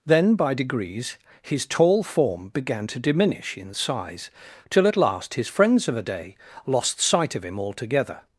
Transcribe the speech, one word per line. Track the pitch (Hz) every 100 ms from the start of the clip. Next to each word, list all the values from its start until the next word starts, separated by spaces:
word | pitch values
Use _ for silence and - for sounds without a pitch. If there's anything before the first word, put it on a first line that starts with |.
Then | - 160 196
by | 214 147
degrees | 135 131 127 90 101 127 - _ -
his | - 143 -
tall | - 170 208
form | 190 - 127 87 95
began | 143 131 110 107
to | 123
diminish | 143 151 202 - - -
in | 95
size, | 98 - 123 90 78 - _ - - _
till | 190
at | 196 208
last | 127 92 -
his | - 117
friends | - 214 247 -
of | 117
a |
day | 104 92 87 - - - -
lost | 131 - -
sight | - 180 160
of | 110
him | 90 101
altogether. | 101 98 113 139 113 82 _